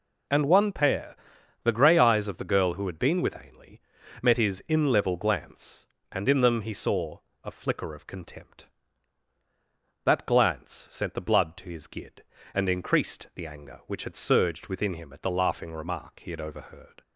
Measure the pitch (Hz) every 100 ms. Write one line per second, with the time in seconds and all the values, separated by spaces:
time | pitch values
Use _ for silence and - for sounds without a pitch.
0 | _ _ _ 147 143 185 208 - 143 98
1 | - - - _ _ _ 117 110 143 170
2 | 120 110 101 - 90 98 92 85 98 80
3 | 131 180 123 - - - - - _ _
4 | - - 127 113 107 95 - 156 147 110
5 | 95 87 107 92 - - - - _ _
6 | _ 95 104 143 123 117 104 104 120 98
7 | 80 85 _ _ 107 - 135 - 87 76
8 | - 95 87 - - - - _ _ _
9 | _ _ _ _ _ _ _ _ _ _
10 | - - - 123 104 69 - - - -
11 | 98 - 90 107 85 - - 82 - 82
12 | - - _ _ - 101 95 90 - 165
13 | - - - - 80 73 71 - - 98
14 | - - - 127 90 82 - 95 104 82
15 | 78 73 95 90 90 - 82 80 82 87
16 | - - - 80 78 76 - 73 71 -
17 | _